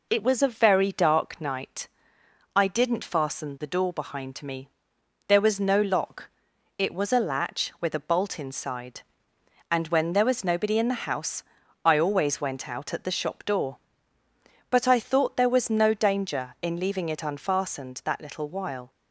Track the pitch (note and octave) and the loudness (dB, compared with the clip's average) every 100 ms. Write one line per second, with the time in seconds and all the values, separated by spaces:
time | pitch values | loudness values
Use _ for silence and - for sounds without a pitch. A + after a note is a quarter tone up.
0 | _ A3+ B3+ B3+ C#4 A3 A3 F#3+ G3 - | _ 0 2 2 0 4 4 6 2 2
1 | E3 D#3 - - D3+ C3 - - - _ | 4 4 0 -8 -6 -6 -8 -12 -14 _
2 | _ _ _ _ _ G3 G3 A3 A#3+ A3+ | _ _ _ _ _ 0 0 2 0 0
3 | - E3+ D3+ - D3 C#3 C#3+ F3+ F#3 E3+ | -2 -2 -2 -4 -8 -8 -4 -2 -2 -4
4 | C#3+ C#3 C3+ - C#3+ C3+ C#3 _ _ _ | -6 -8 -10 -10 -10 -10 -12 _ _ _
5 | _ _ - G3+ G#3+ G3+ F#3+ G3+ G3+ F3+ | _ _ 4 4 4 2 2 2 2 0
6 | - - - _ _ _ _ - G3 E3 | -2 -12 -20 _ _ _ _ -4 -4 -2
7 | G3+ B3 F#3 C#3 E3 - - _ D#3+ D3 | 0 2 2 -2 -4 -4 -6 _ -4 -4
8 | - E3+ G3 - C3+ - C#3+ B2+ B2 - | 0 0 0 -6 -8 -8 -8 -8 -10 -16
9 | _ _ _ _ _ _ _ E3+ D#3+ D#3+ | _ _ _ _ _ _ _ -2 2 2
10 | E3 F#3+ A3+ B3+ F#3 F3 G#3 A3 A#3 B3 | 2 2 2 0 -2 -2 0 0 0 -2
11 | - C3 - - _ _ _ _ E3 D3+ | -4 -4 -6 -10 _ _ _ _ 4 4
12 | F3 G#3 D3 - C#3+ C3 - B2 - - | 4 2 0 0 -4 -4 -8 -10 -8 -6
13 | - - - - - G3+ C3+ - _ _ | -4 -4 -4 -6 -2 0 -2 -6 _ _
14 | _ _ _ _ _ _ _ B3 B3+ B3 | _ _ _ _ _ _ _ 2 4 2
15 | - C4+ C#4 - B3 B3+ - G#3+ A3 A3 | 4 2 2 2 2 2 2 2 2 4
16 | G#3 G3 G3 C3+ B2+ - F3 E3+ F#3+ G3 | 2 2 -2 -4 -6 -6 -4 -2 -2 -2
17 | E3+ D#3 D3+ D3 - F#3+ F#3+ - C3 B2+ | -4 -4 -4 -6 -2 -2 -2 -8 -10 -8
18 | - D3 D3+ - D3 F#3 F#3 C3 B2 _ | -6 -6 -8 -10 -8 -6 -6 -8 -12 _
19 | _ | _